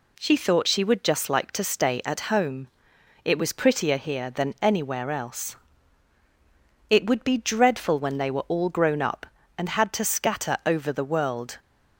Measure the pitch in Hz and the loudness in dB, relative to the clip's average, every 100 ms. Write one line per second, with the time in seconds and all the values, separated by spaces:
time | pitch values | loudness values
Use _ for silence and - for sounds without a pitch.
0 | _ - - 294 - 170 - - 196 233 | _ -14 0 2 4 2 2 0 2 2
1 | - 147 - 135 - - - - 139 123 | 2 0 0 -2 -2 -6 -6 0 0 0
2 | - 151 - 220 156 131 131 _ _ _ | -4 -6 0 0 0 -6 -12 _ _ _
3 | _ _ - 156 165 - 262 - 156 135 | _ _ -2 0 0 2 2 2 0 -2
4 | 160 135 127 123 139 - 214 196 135 127 | -2 -6 -4 -2 -4 2 2 2 -2 -4
5 | 127 147 120 - - - _ _ _ _ | -4 -4 -6 -8 -10 -12 _ _ _ _
6 | _ _ _ _ _ _ _ _ _ 214 | _ _ _ _ _ _ _ _ _ 2
7 | 202 247 - 254 - 220 247 233 - 151 | 4 0 0 -2 -2 4 4 4 -2 0
8 | 139 139 135 135 - 170 180 170 160 147 | 0 -2 -2 -4 -2 -2 0 2 2 2
9 | 131 - - _ _ - 175 - 220 - | -2 -4 -12 _ _ -8 -4 0 0 0
10 | 214 - - 202 - 143 - 160 143 139 | -2 0 -2 -2 -4 -2 0 0 -2 -4
11 | 139 160 139 120 123 - _ _ _ | -2 0 0 -4 -8 -14 _ _ _